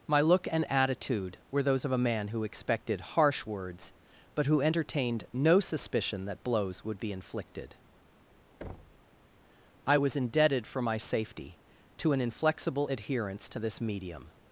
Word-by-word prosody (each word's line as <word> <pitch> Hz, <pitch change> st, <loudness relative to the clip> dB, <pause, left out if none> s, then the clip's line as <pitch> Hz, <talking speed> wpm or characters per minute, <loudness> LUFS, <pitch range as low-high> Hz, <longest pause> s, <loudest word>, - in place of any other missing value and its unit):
My 150 Hz, -1 st, +5 dB
look 170 Hz, +5 st, +5 dB
and 160 Hz, 0 st, 0 dB
attitude 130 Hz, -8 st, 0 dB
were 140 Hz, +1 st, +2 dB
those 135 Hz, -1 st, +2 dB
of 140 Hz, -, -1 dB
a 130 Hz, -, +2 dB
man 115 Hz, -4 st, +1 dB
who 110 Hz, 0 st, -3 dB
expected 110 Hz, -3 st, -3 dB
harsh 150 Hz, -6 st, +3 dB
words, 95 Hz, -4 st, -8 dB, 0.4 s
but 150 Hz, -2 st, 0 dB
who 150 Hz, -1 st, +4 dB
entertained 145 Hz, -7 st, 0 dB
no 160 Hz, +8 st, +6 dB
suspicion 130 Hz, -, -2 dB
that 100 Hz, -2 st, -8 dB
blows 105 Hz, -7 st, -1 dB
would 110 Hz, -1 st, -5 dB
be 105 Hz, +1 st, -5 dB
inflicted. 95 Hz, -2 st, -10 dB, 2.1 s
I 145 Hz, +2 st, +6 dB
was 140 Hz, +1 st, +1 dB
indebted 135 Hz, -1 st, +3 dB
for 130 Hz, -, -4 dB
my 110 Hz, -2 st, 0 dB
safety 110 Hz, 0 st, -5 dB, 0.4 s
to 155 Hz, -, +2 dB
an 135 Hz, -2 st, +2 dB
inflexible 145 Hz, +3 st, 0 dB
adherence 110 Hz, -5 st, -4 dB
to -, -, -7 dB
this 110 Hz, -1 st, -4 dB
medium. 100 Hz, -6 st, -6 dB
125 Hz, 150 wpm, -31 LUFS, 110-145 Hz, 2.1 s, no